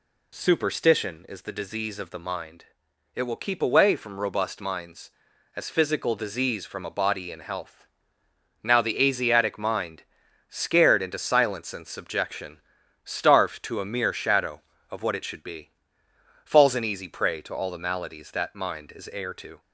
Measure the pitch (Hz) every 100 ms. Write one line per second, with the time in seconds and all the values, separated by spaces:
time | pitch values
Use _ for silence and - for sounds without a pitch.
0 | _ _ _ - - 175 101 - 160 151
1 | 95 80 - 95 - 101 98 110 110 101
2 | 90 87 87 90 80 82 - _ _ _
3 | _ - 123 117 - 185 131 143 202 156
4 | 107 98 101 98 92 - 98 92 85 85
5 | - _ _ _ _ - - - 147 156
6 | 127 104 107 107 131 107 - 98 87 -
7 | 98 98 90 80 78 98 82 _ _ _
8 | _ _ _ _ _ _ 110 120 113 107
9 | 139 123 123 117 113 - 107 110 85 80
10 | _ _ _ _ _ - - 170 156 110
11 | 92 92 - 123 117 92 - 87 82 -
12 | 87 101 90 - 80 76 _ _ _ _
13 | - - 160 135 95 - - 110 98 120
14 | 107 90 113 101 87 76 _ _ _ 95
15 | 110 98 - 82 87 82 73 _ _ _
16 | _ _ _ _ _ 151 139 123 113 98
17 | 92 - 98 80 - 76 92 87 90 92
18 | 82 78 73 90 87 101 92 80 76 82
19 | 87 98 92 90 80 80 _